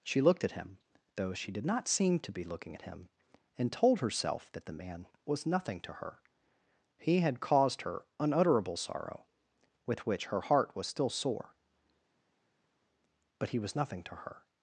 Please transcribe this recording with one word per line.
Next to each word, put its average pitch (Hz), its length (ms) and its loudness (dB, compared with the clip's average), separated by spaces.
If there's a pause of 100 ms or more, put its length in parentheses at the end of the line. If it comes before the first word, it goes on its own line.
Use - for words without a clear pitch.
She - 180 2
looked 175 220 6
at 98 100 -2
him, 92 240 -10 (380)
though 95 180 -2
she - 180 -6
did 104 140 -6
not 233 220 -2
seem 180 320 4
to - 120 -8
be 92 120 -6
looking 85 320 -8
at - 100 -14
him, 87 260 -12 (480)
and 123 160 0
told 240 280 6
herself - 520 -2
that - 140 -12
the 85 60 -10
man 87 340 -10 (200)
was 147 200 -2
nothing 160 340 -2
to - 140 -10
her. - 260 -12 (800)
He 175 220 2
had 147 200 2
caused 135 420 4
her - 260 -6 (120)
unutterable 143 580 2
sorrow, - 480 -8 (600)
with - 200 -2
which 101 200 0
her 98 160 -2
heart - 320 2
was 95 120 -4
still 135 220 -2
sore; - 460 -4 (1800)
but 104 100 -2
he 120 100 -2
was 104 160 -4
nothing 107 300 -2
to - 100 -14
her. - 300 -14 (180)